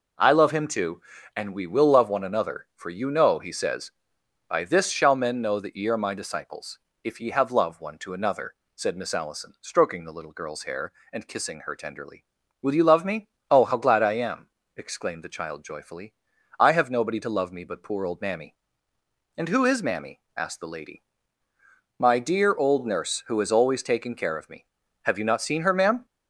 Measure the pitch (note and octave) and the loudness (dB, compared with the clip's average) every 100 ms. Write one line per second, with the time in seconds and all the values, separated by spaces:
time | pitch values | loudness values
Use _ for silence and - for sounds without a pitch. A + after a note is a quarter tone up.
0 | _ - A2 D#3 D3+ D#3 D3+ A2+ E2+ E2+ | _ 2 4 6 4 2 -4 -2 -4 -6
1 | - - - - G#2 F#2+ F2 A2 D3+ C3+ | -16 -20 -12 -8 -8 -8 -2 4 6 6
2 | G#2+ G2+ F#2+ A2 F#2 B1+ - _ F2 F2 | 6 -2 -2 -2 -2 -6 -14 _ -12 -6
3 | C3+ D3 C#3 D#2+ F2 E2+ E2+ B1 - _ | -4 4 4 4 -4 -4 -2 -4 -10 _
4 | _ _ _ _ _ E2 F2 F3 F#3+ - | _ _ _ _ _ -6 2 0 2 2
5 | D3 C3+ B2 B2 A2 G#2 F#2+ - G#2+ A2+ | 4 4 0 -2 -2 -2 -4 -4 -2 0
6 | G2+ G2 F#2 E2 - D2+ - - _ _ | -2 -4 -8 -8 -8 -14 -14 -20 _ _
7 | A#2 - A#2 C3+ B2 B2 E2+ E2 D#2 D#2 | -10 -8 -4 -2 2 2 2 -4 -14 -12
8 | F#2+ F#2 G#2 F#2 - _ _ - G#2+ F2 | -10 -4 -2 -2 -8 _ _ -4 -4 -4
9 | F#2 F2+ D2+ D2 - _ - F3 D#3 F2 | -6 -6 -6 -10 -16 _ -2 2 2 0
10 | D#2+ D#2+ D#2+ - D#2 D2+ - C2 D#2+ _ | -10 -14 -14 -12 -10 -10 -8 -8 -8 _
11 | _ A2+ - - - D#2 D2+ D2 D2+ C#2+ | _ -12 -10 -10 -10 -10 -12 -10 -12 -12
12 | C#2+ - _ _ _ _ C3+ D3 E3 E3 | -16 -18 _ _ _ _ 0 4 6 6
13 | F#3 A3 - _ _ C#3 A2 A#2+ B2+ A2 | 4 -6 -8 _ _ 6 6 2 4 4
14 | G#2+ A2+ A#2 F2+ _ _ _ - - - | 4 2 -4 -6 _ _ _ -18 -14 -8
15 | G2 E2+ F2 - D#2+ D2 - D2+ - E2+ | -8 -8 -14 -10 -8 -8 -12 -14 -12 -16
16 | G#2 _ _ _ _ - C3+ E3 C3 B2 | -16 _ _ _ _ 4 4 4 0 0
17 | A2 A2+ A#2+ G#2 F2+ F2+ E2+ F2+ - G2+ | 0 -2 -4 -2 -4 -6 -12 -14 -8 -4
18 | F#2 F2 G2+ E2+ D2 _ _ _ _ _ | -4 -4 -6 -6 -12 _ _ _ _ _
19 | _ _ _ - E3 A#3+ B3+ C4 D3+ E2+ | _ _ _ -8 -2 2 2 0 -2 -4
20 | C#2 - _ - D#2+ - E2 E2 D2 D2 | -8 -18 _ -8 -8 -8 -12 -12 -14 -20
21 | _ _ _ _ _ _ _ _ _ _ | _ _ _ _ _ _ _ _ _ _
22 | B2 B2 B2 F#3 G3+ G3 C#3 C#3+ A#2+ F#2 | 4 4 0 2 2 2 2 2 0 -2
23 | D2+ - - A2 G2+ A2 B2+ C3 - A#2 | -2 -8 -2 -2 4 4 4 2 0 -2
24 | B2 A#2 F2+ D#2 - D#2 _ _ _ _ | -2 -6 -4 -4 -10 -20 _ _ _ _
25 | - G2 A2 A2+ - D3+ F3 F#3 G3 A#3+ | -2 0 0 0 -2 -2 0 2 2 0
26 | - _ | -8 _